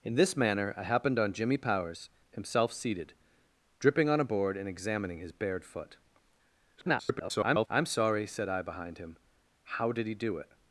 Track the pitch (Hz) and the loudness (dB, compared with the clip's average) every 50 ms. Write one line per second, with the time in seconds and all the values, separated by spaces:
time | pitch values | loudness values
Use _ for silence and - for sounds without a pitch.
0 | _ 113 117 131 185 185 - 143 123 107 101 101 101 101 - - 95 90 117 123 | _ -2 2 4 2 4 4 2 2 4 4 2 0 -2 -4 -6 -2 0 0 2
1 | - 139 131 117 107 101 92 101 113 120 135 135 - 123 104 95 87 82 85 - | 2 2 2 2 2 2 0 -2 0 0 0 0 2 0 0 0 0 -4 -8 -12
2 | - - _ _ _ _ - - 98 - - 117 113 117 - - - 120 104 87 | -16 -20 _ _ _ _ -12 -10 -10 0 2 2 2 2 0 -4 -4 -4 -2 -4
3 | 78 - - _ _ _ _ _ _ _ _ _ _ _ _ _ - 139 - 165 | -6 -10 -14 _ _ _ _ _ _ _ _ _ _ _ _ _ 4 4 6 6
4 | 156 151 151 151 143 117 110 98 98 98 98 98 98 98 90 87 87 107 107 107 | 4 4 4 2 2 0 0 0 0 0 0 -4 -6 -8 -8 -6 -4 -2 -2 -2
5 | 101 90 85 82 90 82 - _ 107 98 92 90 - - - 85 78 - - _ | -2 -4 -6 -8 -10 -12 -6 _ -4 -2 -2 -4 -8 -10 -12 -12 -12 -12 -16 _
6 | _ _ _ _ _ _ _ _ _ _ _ _ _ _ _ - - 180 151 - | _ _ _ _ _ _ _ _ _ _ _ _ _ _ _ -8 0 0 0 2
7 | - - 139 - - - - 117 101 110 139 107 113 - - 131 165 160 - - | 2 -2 -4 -4 -6 -4 -2 0 2 4 4 2 2 2 0 0 0 0 0 2
8 | 110 110 107 107 107 101 - - 104 95 92 92 85 85 82 90 87 87 82 - | 2 2 2 0 -2 -4 -4 -4 -2 -2 -2 -4 -4 -6 -8 -8 -10 -10 -10 -12
9 | 87 82 82 _ _ _ _ _ _ _ _ _ _ - - - 117 117 117 117 | -12 -14 -14 _ _ _ _ _ _ _ _ _ _ -10 -4 -2 -2 -2 0 -2
10 | 113 110 110 101 - 110 92 78 - _ - _ _ _ | -4 -4 -4 -4 -4 -4 -4 -4 -8 _ -20 _ _ _